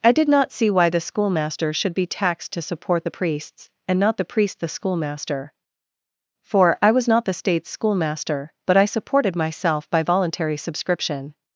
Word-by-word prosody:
I 230 Hz, -, +9 dB
did 315 Hz, +4 st, +2 dB
not 285 Hz, -2 st, +4 dB
see 220 Hz, -3 st, +1 dB
why 175 Hz, -3 st, +5 dB
the 170 Hz, 0 st, +1 dB
schoolmaster 160 Hz, -5 st, -2 dB
should 180 Hz, +3 st, -1 dB
be 185 Hz, 0 st, -1 dB
taxed 175 Hz, -2 st, -2 dB
to 170 Hz, -, -4 dB
support 170 Hz, +1 st, -2 dB
the -, -, -4 dB
priests, 155 Hz, -5 st, -6 dB, 0.2 s
and 185 Hz, 0 st, +2 dB
not 210 Hz, +2 st, +2 dB
the 190 Hz, -, 0 dB
priest 210 Hz, 0 st, -1 dB
the 165 Hz, -, -3 dB
schoolmaster; 150 Hz, -5 st, -4 dB, 0.9 s
for 185 Hz, -5 st, +4 dB
I 210 Hz, -, +8 dB
was 250 Hz, 0 st, +2 dB
not 230 Hz, +1 st, +4 dB
the 190 Hz, -, -1 dB
State's 175 Hz, -2 st, -2 dB
schoolmaster, 155 Hz, -7 st, -2 dB
but 185 Hz, +1 st, +4 dB
I 195 Hz, -, +8 dB
supported 220 Hz, -1 st, 0 dB
myself 160 Hz, -1 st, -1 dB
by 165 Hz, -1 st, +2 dB
voluntary 165 Hz, -3 st, 0 dB
subscription. 150 Hz, -3 st, -3 dB
175 Hz, 175 wpm, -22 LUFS, 160-200 Hz, 0.9 s, I